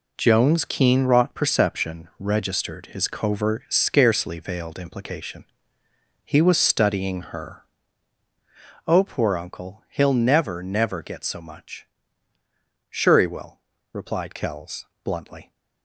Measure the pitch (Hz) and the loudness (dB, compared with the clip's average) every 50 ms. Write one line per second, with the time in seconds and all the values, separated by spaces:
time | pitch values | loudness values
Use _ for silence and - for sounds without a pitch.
0 | _ _ _ - - 120 110 113 123 143 165 165 - _ - - 131 127 127 131 | _ _ _ 0 4 4 6 6 6 4 2 0 -2 _ 0 2 4 4 4 4
1 | 131 127 127 123 120 - _ - 151 - - - 104 85 _ - - 82 82 82 | 2 4 4 4 4 2 _ -4 -4 -2 2 2 2 0 _ -4 -6 -6 -6 -10
2 | 82 - _ _ 98 101 104 107 98 98 92 - - - 80 85 - - - 95 | -14 -18 _ _ -2 0 0 0 0 -2 -6 -6 -8 -8 -12 -12 -14 -12 -6 -6
3 | - - - - - 104 104 101 107 107 110 110 _ _ - - - - - 143 | -6 -6 -4 -2 -2 -2 0 0 0 -2 -2 -2 _ _ -4 -2 -2 2 4 4
4 | 131 117 110 - - - 85 85 - - 90 87 85 82 80 - 90 85 - 101 | 4 6 4 2 -4 -6 -8 -8 -8 -8 -6 -6 -6 -8 -8 -10 -12 -10 -10 -12
5 | 95 - 90 82 - - - 82 - _ _ _ _ _ _ _ _ _ _ _ | -10 -8 -10 -10 -10 -12 -14 -16 -18 _ _ _ _ _ _ _ _ _ _ _
6 | _ _ _ _ _ _ - 143 165 185 170 - - - - - 110 104 101 98 | _ _ _ _ _ _ 2 4 4 4 4 4 0 0 2 2 2 2 2 0
7 | 95 95 92 90 82 - - 82 80 - - - _ _ _ _ _ _ _ _ | -4 -4 -4 -6 -8 -8 -10 -10 -10 -10 -14 -20 _ _ _ _ _ _ _ _
8 | _ _ _ _ _ _ _ _ _ _ _ - - - - - _ - 165 185 | _ _ _ _ _ _ _ _ _ _ _ -20 -20 -20 -20 -12 _ 2 4 4
9 | 196 - - - 117 104 95 85 87 87 - - 92 95 98 _ _ _ _ - | 4 2 -2 0 0 0 0 -2 -6 -10 -12 -12 -12 -12 -12 _ _ _ _ 2
10 | 143 143 135 123 117 120 139 160 151 113 87 87 90 92 98 107 113 104 101 85 | 2 4 4 4 4 4 4 4 2 0 -6 -6 -6 -4 0 0 0 0 -2 -8
11 | 80 - 92 80 - - - 87 82 80 80 82 _ - - - _ _ _ _ | -8 -10 -12 -10 -8 -10 -10 -10 -12 -14 -16 -16 _ -16 -18 -18 _ _ _ _
12 | _ _ _ _ _ _ _ _ _ _ _ _ _ _ _ _ _ _ - - | _ _ _ _ _ _ _ _ _ _ _ _ _ _ _ _ _ _ -8 0
13 | - 185 165 120 92 85 87 78 - - _ _ _ _ _ _ _ _ - 104 | 4 4 6 6 4 2 -4 -8 -12 -12 _ _ _ _ _ _ _ _ -10 -10
14 | 92 - 110 95 85 82 - - - 85 76 73 78 - - - - _ _ _ | -6 -4 -4 -4 -4 -8 -6 -6 -6 -6 -6 -8 -12 -14 -14 -16 -16 _ _ _
15 | _ - 90 82 - - - 85 - _ _ _ _ _ _ _ | _ -4 -4 -4 -6 -12 -18 -18 -18 _ _ _ _ _ _ _